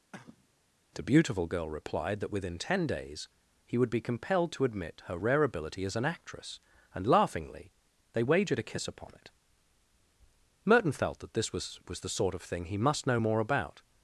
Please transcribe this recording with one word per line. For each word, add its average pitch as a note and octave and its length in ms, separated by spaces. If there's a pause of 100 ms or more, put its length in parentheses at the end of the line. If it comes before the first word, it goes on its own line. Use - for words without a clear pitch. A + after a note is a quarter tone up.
(920)
The - 80
beautiful G#2 460
girl E2+ 200
replied E2 520
that G2 100
within F2+ 280
ten F3+ 280
days D2 420 (380)
he A#2+ 120
would B2 120
be A#2 100
compelled E3+ 520
to - 120
admit G2+ 420
her F2+ 120
rare B2 260
ability F#2 420
as G2 120
an A#2 80
actress, - 560 (340)
and F#2 120
laughingly F2+ 680 (400)
they A2+ 100
wagered D#3+ 380
a A2+ 60
kiss - 220
upon - 280
it. - 160 (1300)
Merton G#3 280
felt D#2+ 280
that F2+ 120
this - 200
was - 340
was F2+ 140
the F#2 80
sort G2 260
of F2+ 80
thing F2 220
he G2 120
must C3+ 300
know A#2+ 140
more A2 200
about. A2 420 (220)